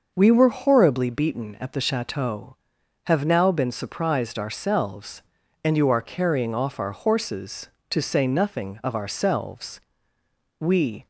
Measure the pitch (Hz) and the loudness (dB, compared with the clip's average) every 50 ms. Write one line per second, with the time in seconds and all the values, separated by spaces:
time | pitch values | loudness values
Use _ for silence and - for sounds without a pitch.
0 | _ _ _ 180 190 220 233 233 262 247 - - - 277 277 254 196 151 123 - | _ _ _ 4 6 6 8 8 6 6 4 0 2 4 6 8 6 6 4 2
1 | 127 123 117 127 151 160 - 120 113 104 104 - 127 127 - 143 - - 139 123 | -2 -2 0 0 -2 -2 -2 -4 -8 -10 -8 -8 -10 -6 -6 -4 -4 -2 -4 -4
2 | 120 - - 147 135 123 110 104 107 127 - _ _ _ _ _ _ _ _ _ | -6 -6 -4 -4 -4 -4 -4 -6 -10 -16 -20 _ _ _ _ _ _ _ _ _
3 | _ - 170 143 143 156 170 170 180 190 175 151 131 123 - - - 107 - - | _ 0 0 2 2 2 2 4 4 2 2 2 0 -2 -2 -6 -10 -10 -6 -4
4 | 165 165 151 135 120 113 - 113 104 110 - - - 196 214 180 113 98 127 104 | -2 0 0 0 -2 -4 -6 -8 -8 -8 -8 -6 -2 0 0 0 0 -2 -6 -12
5 | - - - - _ _ _ _ _ _ _ _ - 156 156 151 147 135 120 117 | -14 -16 -18 -18 _ _ _ _ _ _ _ _ -2 0 2 4 4 4 2 2
6 | - - - - 180 175 156 135 120 113 113 117 131 143 - - 101 98 101 - | 0 -6 -6 -2 -2 0 0 0 -2 -2 -2 -2 -4 -4 -4 -6 -6 -6 -6 -2
7 | - 220 220 220 - - 107 95 98 101 - - - _ _ _ _ _ - 160 | 0 0 0 0 -2 -6 -8 -8 -8 -12 -14 -16 -16 _ _ _ _ _ -4 -4
8 | 139 - - 147 135 127 131 156 202 202 - - 98 95 98 113 - 127 113 110 | -4 0 0 0 0 2 0 0 -2 -2 -4 -8 -8 -8 -10 -8 -8 -6 -4 -4
9 | 101 101 - - - 196 160 113 101 98 98 - - - - - _ _ _ _ | -6 -6 -6 -2 0 0 0 -2 -4 -8 -12 -14 -16 -18 -18 -20 _ _ _ _
10 | _ _ _ _ _ _ _ _ _ _ _ _ 151 170 190 185 156 120 104 - | _ _ _ _ _ _ _ _ _ _ _ _ -2 0 2 2 0 0 -4 -8
11 | - | -14